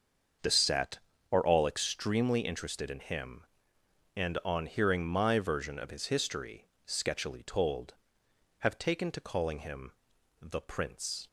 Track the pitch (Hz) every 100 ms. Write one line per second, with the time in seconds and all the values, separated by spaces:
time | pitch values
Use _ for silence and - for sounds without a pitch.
0 | _ _ _ _ 76 - - 71 65 -
1 | _ _ _ 92 85 82 73 - - -
2 | 107 107 123 120 - 87 80 - 71 71
3 | - 82 64 62 - _ _ _ _ _
4 | _ - 87 85 - 85 82 - 104 90
5 | 85 90 110 113 90 76 73 71 76 -
6 | - 139 - - 117 107 _ _ - -
7 | - - - 65 - 104 82 65 65 -
8 | _ _ _ _ _ _ 110 - - 170
9 | 175 147 - 95 80 73 73 69 65 _
10 | _ _ _ _ 80 80 - - 71 -
11 | - - -